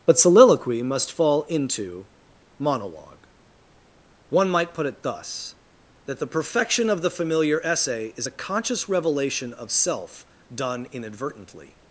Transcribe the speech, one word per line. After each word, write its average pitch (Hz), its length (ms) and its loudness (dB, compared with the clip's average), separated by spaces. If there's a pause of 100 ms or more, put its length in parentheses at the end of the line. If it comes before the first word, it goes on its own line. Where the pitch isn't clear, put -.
But 160 140 6
soliloquy 175 640 6
must 131 280 -2
fall 151 320 2
into 107 640 -6 (500)
monologue. 92 720 -6 (1000)
One 190 200 2
might 170 240 0
put 156 120 -4
it 131 180 -8
thus: - 520 -10 (500)
that 135 140 -10
the 143 80 -6
perfection 226 640 0
of 190 120 0
the 170 100 0
familiar 160 520 0
essay 127 540 -2
is 123 100 -6
a 131 60 -6
conscious - 580 -4
revelation 143 640 0
of 117 180 -14
self - 540 -4 (300)
done 123 360 -4
inadvertently. 107 840 -12 (140)